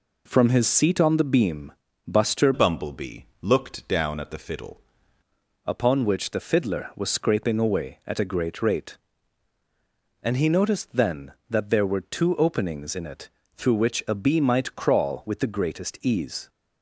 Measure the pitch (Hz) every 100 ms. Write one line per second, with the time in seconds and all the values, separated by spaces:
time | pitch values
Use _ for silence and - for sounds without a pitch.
0 | _ _ _ 131 120 127 113 - 156 180
1 | 156 156 143 127 98 76 71 _ _ _
2 | - 104 107 - 139 135 101 76 73 65
3 | 67 55 - _ 92 131 - - - 90
4 | 78 76 71 73 - 78 - - _ _
5 | _ _ _ _ _ _ - 92 123 135
6 | 110 95 - 98 - 170 120 82 - -
7 | 98 - - 107 120 110 113 95 67 -
8 | - 104 95 90 82 - 110 85 - -
9 | _ _ _ _ _ _ _ _ _ _
10 | _ _ - 127 156 170 202 202 - 123
11 | 104 76 67 - _ 110 104 110 98 98
12 | - - 170 170 123 - 92 76 76 92
13 | 82 69 - _ _ - 127 107 117 -
14 | - 101 117 160 135 123 131 - - 117
15 | 71 69 - 104 120 101 87 - 90 -
16 | 131 104 67 - - _ _ _